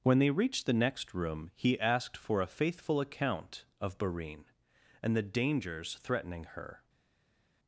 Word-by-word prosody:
When 130 0 +8
they 140 +1 +7
reached 260 - +2
the 120 -4 +4
next 125 +1 0
room 80 -2 -4
he 125 0 +2
asked 120 +3 +2
for 105 -3 0
a 95 - -1
faithful 155 - 0
account 140 -2 -3
of 100 -1 -5
Barine 80 -6 -4 0.6
and 115 +1 +2
the 100 -4 0
dangers 120 - 0
threatening 85 -2 -4
her. - - -12
115 Hz, 150 wpm, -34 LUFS, 90-140 Hz, 0.6 s, When